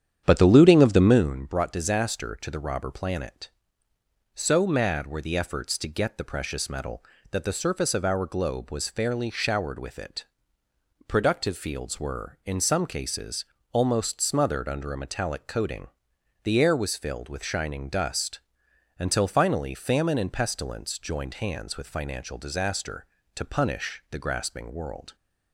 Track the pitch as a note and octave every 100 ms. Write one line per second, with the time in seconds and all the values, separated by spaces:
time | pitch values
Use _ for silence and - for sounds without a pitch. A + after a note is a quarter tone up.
0 | _ _ - F2 F#2 B2 F3 E3 C3 G2
1 | F#2+ A#2+ D#2 C2+ C2+ F2 E2+ F2+ E2 G#2+
2 | A#2 - A#1 A1 - D2+ C#2+ C2+ C#2 -
3 | F#2+ F2+ C2 _ - _ _ _ _ _
4 | _ _ _ - - D#3+ G3 C#3 A2 D2+
5 | C#2 D#2 D#2+ F2 F2 C#2 B1 - D#2+ D#2
6 | G#2+ - D#2 D2 C#2 C#2+ - C#2 B1+ A#1
7 | _ _ _ G2 G2+ - E3+ F#3 - G#2
8 | F#2+ F#2+ F#2 F#2 F2 B1+ A#1+ D2 - -
9 | A2+ B2 A#2+ - - G#2 D#2+ B1 B1+ -
10 | - - - _ _ _ _ _ _ _
11 | - G#2+ C3+ F3 G#2 F2 D#2+ C2+ B1 -
12 | D2 B1 G#1 - - F#2 - D#3+ F3 D2
13 | B1+ - A1 - - _ _ A#2 B2+ A#2
14 | - - - C#3 C#3 C2+ B1+ C#2 C#2+ C2+
15 | C#2 - F2+ C#2+ - A#2 G2+ A1+ G1+ _
16 | _ _ _ _ G#2+ A2+ D#3+ D3+ G2 -
17 | D#2 B1 C2 C#2 - F2+ D#2 C#2 C#2 F#2+
18 | D2 - - - _ _ _ _ _ _
19 | F2+ G#2+ G2 C#3+ F#3 E2+ C2+ C2+ - C3
20 | E3 C#3 F#2 - A#2 - C#2 A1+ A1+ -
21 | - D2+ C2+ - A2 D2 G#1+ - - E2
22 | C#2+ C2 - B1+ - F2+ G2 F#2+ - -
23 | _ _ _ - - - B2+ B1+ - -
24 | _ D2 C#2+ B1 - B1 A1+ D2+ D2+ G1+
25 | - _ _ _ _